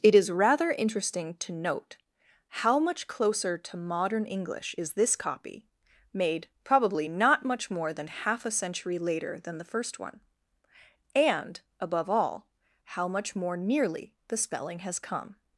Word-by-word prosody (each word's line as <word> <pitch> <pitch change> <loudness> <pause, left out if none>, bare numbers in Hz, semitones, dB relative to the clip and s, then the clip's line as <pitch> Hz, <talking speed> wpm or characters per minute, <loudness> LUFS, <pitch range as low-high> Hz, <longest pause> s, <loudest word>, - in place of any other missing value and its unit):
It 215 0 +10
is 195 -2 +8
rather 280 - +5
interesting 205 - -1
to 170 - -6
note 170 0 -4 0.5
how 240 +5 +3
much 345 +3 0
closer 210 -6 +1
to 175 +2 -12
modern 180 +5 -1
English 190 -4 -6
is 165 -3 -4
this 225 +3 +5
copy, 220 +1 -7 0.5
made 165 -4 -1 0.2
probably 215 - +4
not 235 - +5
much 250 -2 -2
more 165 -5 -3
than 150 -1 -8
half 220 +8 -2
a 230 - -2
century 180 -4 -1
later 170 -2 -3
than 170 -1 -9
the 170 - -10
first 230 +6 -4
one - - -11 0.9
and, 290 +3 +3 0.2
above 175 -1 -1
all, 220 +2 +1 0.5
how 180 0 -1
much 200 +3 -3
more 180 -2 -2
nearly 215 - 0
the 230 - -3
spelling 175 -6 -2
has 180 -2 -3
come. 210 -2 -7
195 Hz, 155 wpm, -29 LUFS, 175-225 Hz, 0.9 s, It